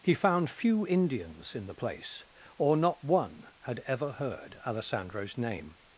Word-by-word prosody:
He 175 - +6
found 175 -5 +4
few 220 -4 +2
Indians 125 - 0
in 110 -7 -7
the 100 - -10
place, - - -6 0.3
or 150 +2 +5
not 170 0 +3
one 175 +5 +2
had 125 -1 -5
ever 140 +2 -2
heard 135 -3 -7
Alessandro's 105 -4 -4
name. 100 -10 -4
130 Hz, 150 wpm, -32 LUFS, 105-175 Hz, 0.3 s, He